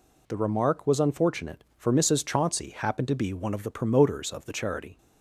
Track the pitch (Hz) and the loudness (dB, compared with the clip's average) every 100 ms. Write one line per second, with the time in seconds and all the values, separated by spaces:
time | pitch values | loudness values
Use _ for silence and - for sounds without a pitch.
0 | _ _ _ 104 107 107 127 165 - 139 | _ _ _ -2 0 2 0 0 0 2
1 | 147 139 165 - 78 80 _ _ 120 131 | 2 2 0 0 -10 -12 _ _ 2 2
2 | - 147 - 139 160 - - - 110 - | 4 0 2 0 0 -2 -8 -6 -4 -4
3 | 131 135 98 95 104 104 110 - 113 127 | -4 -2 -2 -4 -6 -6 -8 -4 2 6
4 | 139 80 - - - - 90 76 76 - | 6 4 -8 -10 -10 -6 -4 -6 -10 -20
5 | _ _ | _ _